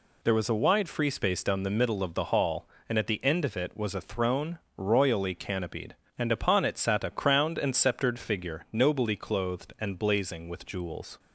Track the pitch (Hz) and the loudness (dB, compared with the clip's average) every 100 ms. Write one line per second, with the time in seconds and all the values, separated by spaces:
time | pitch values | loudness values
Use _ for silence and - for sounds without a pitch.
0 | _ _ - 113 107 110 147 208 185 - | _ _ 2 2 2 2 4 2 0 -2
1 | 147 - 98 90 - 98 98 104 120 101 | -2 0 0 0 0 0 0 2 2 0
2 | 92 87 87 110 90 80 - - _ 110 | -2 -2 0 2 2 -2 -8 -20 _ -2
3 | 107 107 135 175 139 98 87 - 104 98 | 0 0 2 2 0 -2 -4 -2 -4 -4
4 | - 113 117 135 156 170 _ - 98 117 | -6 0 0 0 -4 -8 _ -6 2 4
5 | 139 107 95 90 - 95 - 82 80 - | 4 2 0 -4 -4 -4 -4 -6 -12 -16
6 | _ - 117 113 - 202 131 - - 107 | _ -4 0 2 2 2 2 0 0 2
7 | 90 - 143 139 156 165 139 127 135 - | 0 0 2 4 2 0 -2 2 0 2
8 | 127 120 - 98 87 80 - 110 135 147 | -2 -2 -2 -2 -2 -8 -6 2 2 2
9 | 113 104 - 104 92 90 - - 104 90 | 0 -2 0 0 0 -4 -10 -6 -6 0
10 | 104 104 92 85 82 85 - 92 87 80 | 2 2 0 -8 -8 -10 -8 -6 -6 -6
11 | - - _ | -10 -16 _